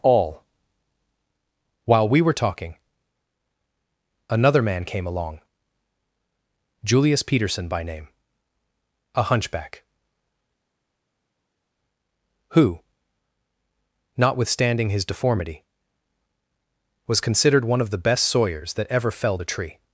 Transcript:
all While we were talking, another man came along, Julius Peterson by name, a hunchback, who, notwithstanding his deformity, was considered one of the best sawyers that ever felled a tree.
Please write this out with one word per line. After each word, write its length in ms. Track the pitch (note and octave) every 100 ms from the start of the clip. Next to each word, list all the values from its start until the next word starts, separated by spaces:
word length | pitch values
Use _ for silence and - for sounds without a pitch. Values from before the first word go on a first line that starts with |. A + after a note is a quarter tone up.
all 400 | C3+ A#2+ E2 D2+ _ _ _ _ _ _ _ _ _ _ _ _ _ _
While 220 | - A2+ G#2+
we 140 | C#3+
were 120 | E3
talking, 420 | - A2 - E2+ - _ _ _ _ _ _ _ _ _ _ _ _ _ _ _
another 320 | A2+ C3 C#3+
man 240 | A2 F2+
came 200 | F2 G2
along, 360 | F2+ F2 E2 D#2 _ _ _ _ _ _ _ _ _ _ _ _ _ _
Julius 380 | G#2 B2 D3 D3
Peterson 460 | - C3 G2+ - E2+
by 160 | F2
name, 240 | E2 D#2+ D2+ _ _ _ _ _ _ _ _ _ _
a 100 | -
hunchback, 600 | - A#2+ - E2+ D2+ - _ _ _ _ _ _ _ _ _ _ _ _ _ _ _ _ _ _ _ _ _ _ _ _ _ _ _
who, 300 | E3 B2 E2 _ _ _ _ _ _ _ _ _ _ _ _ _ -
notwithstanding 720 | B2 B2+ A2+ - B2 A#2 A2
his 160 | G2+
deformity, 600 | F#2 F#2+ B2+ G#2+ E2 D#2+ _ _ _ _ _ _ _ _ _ _ _ _ _ _ -
was 140 | A2+
considered 440 | - A2 D3+ C#3
one 160 | A#2 B2
of 100 | A2
the 80 | G2
best 260 | A2+ B2 -
sawyers 460 | B2+ G#2 D#2 D#2
that 140 | - G#2+
ever 220 | B2+ A#2
felled 320 | - A2+ F#2
a 40 |
tree. 360 | F2 - E2+ - _